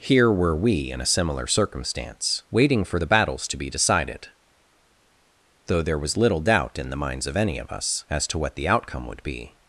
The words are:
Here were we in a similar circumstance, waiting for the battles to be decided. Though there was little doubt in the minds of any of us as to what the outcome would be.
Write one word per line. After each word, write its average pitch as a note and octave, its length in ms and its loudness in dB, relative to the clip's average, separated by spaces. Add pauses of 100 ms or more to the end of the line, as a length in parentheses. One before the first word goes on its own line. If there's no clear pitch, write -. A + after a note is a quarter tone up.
Here B2 280 6
were F2 240 4
we D#2+ 360 0
in B1+ 80 -8
a B1+ 60 -8
similar D2+ 400 0
circumstance, - 1040 -4
waiting A#2+ 340 2
for F2+ 160 -2
the E2+ 80 0
battles D#2 420 2
to C#2+ 100 -8
be C#2 100 -6
decided. - 600 0 (1400)
Though F2 160 2
there D#2+ 160 -2
was D2 180 -4
little G2+ 240 2
doubt E2 380 2
in C2 120 -8
the C2+ 60 -6
minds C2+ 300 -6
of D2 100 -6
any G2 220 0
of - 120 -10
us - 400 -6
as D2+ 180 -2
to - 100 -4
what D2 180 -4
the C#2 100 -4
outcome E2 420 -2
would G#1 160 -14
be. A#1+ 340 -10 (100)